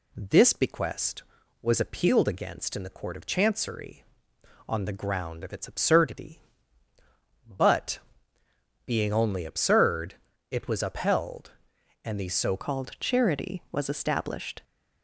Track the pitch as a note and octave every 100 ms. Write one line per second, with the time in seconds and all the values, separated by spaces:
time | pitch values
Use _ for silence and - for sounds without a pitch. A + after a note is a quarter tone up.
0 | _ - F#2+ D#3+ A#3+ - B2+ - E2+ -
1 | - - - _ _ _ A2+ A#2+ G2+ -
2 | F3+ B3 C3+ F2+ F2+ E2 - - F#2 -
3 | F2+ F2 - - G#3 - - F2+ E2+ -
4 | _ _ _ _ - - - A2 G2 G2
5 | G2+ F#2+ E2+ E2 F2 G2 - - - E3
6 | D#3+ - - - _ _ _ _ _ _
7 | _ _ _ _ A2+ F#2+ F#3+ A#2 - -
8 | _ _ _ _ _ _ _ _ - A2+
9 | G#2 G#2+ A2+ F#2+ D#2 - - G#3+ B2+ E2+
10 | E2+ - _ _ _ B2 - G#2+ G2+ -
11 | F#3 D#3 E2 - - _ _ _ _ _
12 | A#2 G2+ F#2 - A2+ F#2+ - C3+ B2+ -
13 | - B3+ A3+ D3 - F3+ _ - C#3 D3+
14 | - D3 - - - - _ _ _ _